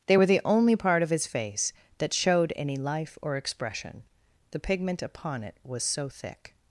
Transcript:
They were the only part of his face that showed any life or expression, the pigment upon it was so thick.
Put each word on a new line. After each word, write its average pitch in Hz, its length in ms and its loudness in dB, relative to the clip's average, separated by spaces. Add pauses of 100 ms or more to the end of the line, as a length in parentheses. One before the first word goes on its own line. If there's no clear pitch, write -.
They 190 100 6
were 190 100 8
the 185 180 4
only 226 320 4
part 175 260 2
of 160 80 0
his 160 160 0
face 107 460 -4 (260)
that - 160 -4
showed 175 420 2
any 143 200 -4
life 147 460 -6
or 147 140 -4
expression, 110 680 -8 (480)
the 151 80 -6
pigment 185 440 -2
upon 131 400 -8
it 104 120 -12 (100)
was 123 180 -8
so 143 260 -4
thick. - 500 -14 (140)